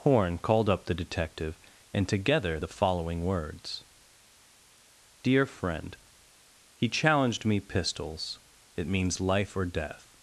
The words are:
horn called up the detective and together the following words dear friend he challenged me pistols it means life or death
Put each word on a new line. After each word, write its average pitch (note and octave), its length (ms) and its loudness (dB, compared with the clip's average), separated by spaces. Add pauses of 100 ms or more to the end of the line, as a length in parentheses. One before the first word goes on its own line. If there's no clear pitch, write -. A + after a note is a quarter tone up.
horn G2 380 4
called A2 280 2
up F#2+ 180 2
the F2+ 100 0
detective E2 640 -4 (340)
and G2 160 2
together G2 520 0
the F2 80 -4
following E2+ 560 0
words E2+ 580 -4 (1400)
dear C3 220 4
friend E2+ 500 -6 (800)
he A#2+ 120 0
challenged C3+ 560 2
me G#2+ 140 2
pistols - 800 -4 (380)
it E2+ 100 -4
means F#2 320 0
life F#2+ 380 0
or F#2+ 80 0
death - 580 -8